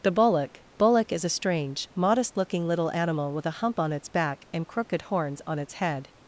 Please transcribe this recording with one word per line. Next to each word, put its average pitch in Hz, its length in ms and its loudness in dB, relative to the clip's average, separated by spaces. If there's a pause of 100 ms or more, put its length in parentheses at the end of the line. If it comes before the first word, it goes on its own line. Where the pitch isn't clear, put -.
The 196 80 2
bullock 180 520 2 (160)
bullock 226 320 4
is 165 120 -2
a 175 60 0
strange, 151 640 -2
modest 214 440 2
looking 185 280 -2
little 165 260 0
animal 156 420 -2
with 151 120 -6
a 160 120 -4
hump 226 240 -2
on 156 100 0
its 147 160 -6
back 156 460 -4
and 165 120 -4
crooked 208 380 -4
horns 151 420 -4
on 156 140 -4
its 143 140 -8
head. 147 380 -4 (160)